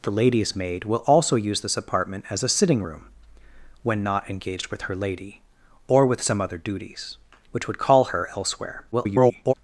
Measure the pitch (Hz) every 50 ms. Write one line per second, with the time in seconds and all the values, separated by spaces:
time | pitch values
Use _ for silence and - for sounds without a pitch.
0 | - 117 101 107 117 127 120 113 101 - - 98 92 90 87 90 - 104 110 117
1 | - - 143 165 160 - 143 117 104 104 101 - - 98 - 113 101 - - 92
2 | 90 92 95 98 - - 104 - 131 123 - - 214 170 147 110 95 85 76 73
3 | - - - - - - - - - - - - - - - - - 117 110 104
4 | 101 101 98 101 - - 98 95 - 95 92 90 - - - - - - 95 92
5 | 101 98 92 90 95 98 - _ _ _ _ _ _ _ - _ _ - 127 135
6 | 139 127 123 - - - 113 101 98 92 92 85 - 107 98 92 - - - -
7 | - - - - - _ - _ _ _ - 120 - - 104 - - - 135 131
8 | 123 - - 87 87 - - 98 95 - - - 95 - - - - _ - 120
9 | - 107 98 127 127 120 - - _ 131 131 _